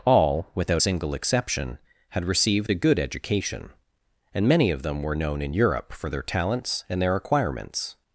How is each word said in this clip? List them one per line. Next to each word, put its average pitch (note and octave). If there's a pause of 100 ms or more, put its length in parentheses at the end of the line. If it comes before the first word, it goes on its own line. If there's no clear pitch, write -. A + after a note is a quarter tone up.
All, E2
without F2
single D#2
exception, C2+ (320)
had F2
received G2+
a F#2
good D3+
education, - (640)
and G2+
many D3
of C2+
them D2
were D2+
known D2
in C#2+
Europe F#2
for -
their C#2+
talents G2+
and F#2
their F#2
acquirements. E2+ (200)